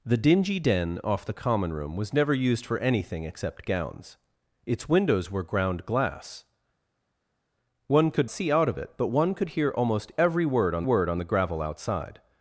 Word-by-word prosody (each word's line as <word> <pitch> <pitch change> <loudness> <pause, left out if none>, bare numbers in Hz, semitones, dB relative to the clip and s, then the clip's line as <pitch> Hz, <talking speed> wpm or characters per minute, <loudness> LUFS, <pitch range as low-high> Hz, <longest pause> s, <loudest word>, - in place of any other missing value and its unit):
The 120 0 +2
dingy 185 - +4
den 90 - +1
off 105 -2 -2
the 110 - -5
Common 105 -8 -1
room 75 +1 -7
was 105 +4 -5
never 145 +1 +4
used 125 -3 +1
for 115 - -2
anything 100 -10 -1
except 80 - -8
gowns. - - -5 0.5
Its 120 +4 -4
windows 160 - +3
were 95 -1 -4
ground 95 -1 -2
glass; - - -3 1.4
one 155 +3 +5
could 145 -5 0
see 165 - -3
out 160 +2 +4
of - - -5
it, - - -9
but - - -1
one 155 +10 +2
could 190 -2 -3
hear 150 -3 0
almost 110 -3 -1
every 170 0 +3
word 120 - +2
on 85 0 -2
word 85 +1 +2
on 85 0 -1
the 85 -1 -6
gravel 90 -5 0
outside. 75 -1 -5
115 Hz, 185 wpm, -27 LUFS, 90-150 Hz, 1.4 s, one